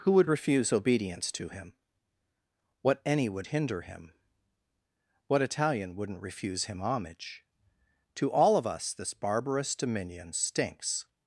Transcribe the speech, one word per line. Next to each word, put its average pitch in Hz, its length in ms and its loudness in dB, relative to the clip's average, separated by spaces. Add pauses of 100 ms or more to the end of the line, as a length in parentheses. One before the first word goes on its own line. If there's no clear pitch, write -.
Who 196 120 4
would 185 160 8
refuse 139 440 4
obedience 101 600 2
to - 160 -8
him? 90 240 -14 (1040)
What 131 240 2
any 143 240 2
would 95 200 -6
hinder 131 360 -2
him? 85 320 -16 (1120)
What 139 160 2
Italian 123 540 -2
wouldn't 101 260 -8
refuse 92 440 -6
him 95 140 -8
homage? 98 640 -6 (720)
To 139 160 0
all 180 260 6
of 143 80 2
us 87 300 -6
this - 200 -10
barbarous 135 600 -2
dominion 90 600 -6
stinks. - 720 -4 (180)